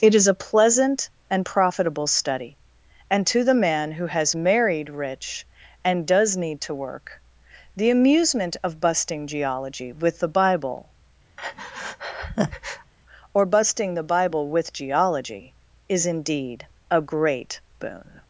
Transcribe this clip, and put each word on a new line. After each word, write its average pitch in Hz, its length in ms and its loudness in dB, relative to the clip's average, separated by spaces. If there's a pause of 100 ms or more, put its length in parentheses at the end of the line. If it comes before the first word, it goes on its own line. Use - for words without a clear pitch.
It 220 140 8
is 202 100 6
a 196 80 6
pleasant 233 760 2 (180)
and 190 160 0
profitable 175 600 0
study, 131 500 -4 (540)
and 196 160 0
to 240 160 2
the 254 100 4
man 160 380 2
who 165 160 -6
has 156 280 0
married 170 560 2
rich 143 560 -8 (380)
and 180 240 0
does 196 300 4
need 160 240 -6
to 151 140 -8
work, 135 460 -12 (540)
the 220 160 2
amusement 254 720 4
of 160 160 -4
busting 160 480 -2
geology 135 640 -6
with 160 300 -2
the 170 100 -2
Bible, 180 640 0 (2500)
or 202 140 4
busting 208 480 0
the 165 80 -4
Bible 165 460 0
with 160 240 -2
geology 135 840 -2 (340)
is 180 160 0
indeed 147 640 -4 (240)
a 165 100 4
great 151 600 -4 (180)
boon. 90 400 -14 (100)